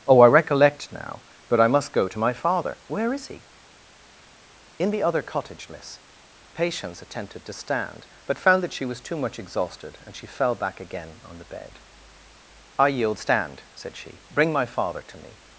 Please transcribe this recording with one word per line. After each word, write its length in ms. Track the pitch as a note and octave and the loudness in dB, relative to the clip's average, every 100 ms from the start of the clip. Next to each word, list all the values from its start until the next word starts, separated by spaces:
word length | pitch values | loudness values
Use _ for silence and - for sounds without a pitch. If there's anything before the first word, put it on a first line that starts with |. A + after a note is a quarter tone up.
| - | 8
oh, 120 | C3 | 10
I 80 | A#2+ | 10
recollect 640 | D3 D#3+ C#3 C#3+ C#3+ - | 10 4 6 6 4 -14
now; 300 | - G1+ G1+ - - - | -12 -12 -14 -16 -20 0
but 120 | A#2 | 4
I 80 | A2+ | 6
must 260 | C#3 - | 4 2
go 140 | B2 F#2+ | 0 0
to 120 | G#2+ | 0
my 160 | A2+ | -2
father. 440 | A#2+ E3+ F#3 D2+ - - | 0 -2 0 -4 -8 -8
Where 240 | E3+ A#3 | -4 -4
is 160 | C#4 - | -6 -10
he?" 160 | - - - - - - - - - - - - - - - | -16 -18 -20 -20 -20 -20 -20 -20 -20 -20 -20 -20 -20 -20 -4
"In 140 | G3 | -2
the 120 | G#3 | 0
other 180 | E3 D#3+ | 0 0
cottage, 460 | - D3+ - F2 - | -2 -6 -6 -16 -16
miss." 320 | D#2 - - - - - - - | -16 -16 -20 -20 -20 -20 -20 -18
Patience 480 | - F3 - F#2 F2+ | -4 -4 -4 -10 -12
attempted 420 | - A#2+ G2+ - - | -12 -12 -12 -14 -14
to 80 | |
stand, 540 | - - C3 G#2 E2 - - - | -14 -4 -4 -4 -12 -20 -18 -6
but 140 | C3+ | 0
found 240 | F#3 F#3 | 2 2
that 100 | F3 | 0
she 120 | - B2+ | -6 -6
was 160 | B2 | -6
too 160 | - E3 | -8 -4
much 200 | B2 - | -4 -6
exhausted, 640 | F#2+ G#2+ F2+ - D#2 D#2 - | -6 -4 -4 -6 -16 -16 -18
and 100 | G2 | -16
she 100 | - | -16
fell 300 | - B2+ A2 | -2 -2 0
back 240 | G2 - | -4 -6
again 400 | F#2 F#2 E2 D#2+ - | -12 -10 -12 -18 -18
on 120 | E2+ | -18
the 120 | E2+ | -14
bed. 320 | - - - - - - - - - - - - - | -14 -14 -20 -20 -20 -20 -20 -20 -20 -20 -20 -10 2
"I 100 | C#3 | 2
yield 320 | C3+ A2 G#2+ | 4 0 0
stand," 440 | - A#2+ D#2 C2+ - - | 0 0 0 -10 -20 -14
said 220 | - - | -14 -14
she. 240 | - - - | -18 -20 -4
"Bring 220 | C#3+ D#3+ | 0 2
my 120 | C#3 A#2+ | 2 -2
father 360 | - F#2+ D#2 | -2 -4 -6
to 160 | - E2 | -12 -18
me." 220 | - - - | -18 -20 -20